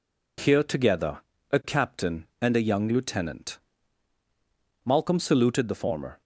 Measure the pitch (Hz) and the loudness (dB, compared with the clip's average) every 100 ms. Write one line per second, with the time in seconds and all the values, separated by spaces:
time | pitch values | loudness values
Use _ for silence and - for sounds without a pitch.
0 | _ _ _ - - 143 147 147 120 90 | _ _ _ -4 2 2 2 2 2 2
1 | 78 76 _ _ _ 139 - 147 123 - | -2 -6 _ _ _ -2 0 -2 -2 -2
2 | 87 82 - _ 120 117 110 101 110 120 | -4 -4 -10 _ 0 0 0 0 0 -2
3 | 127 101 82 67 - - _ _ _ _ | -2 -4 -6 -8 -14 -18 _ _ _ _
4 | _ _ _ _ _ _ _ _ 120 143 | _ _ _ _ _ _ _ _ 0 0
5 | 151 180 - 139 120 127 113 95 87 78 | 2 -2 2 4 4 2 -2 -4 -4 -4
6 | 65 - | -8 -14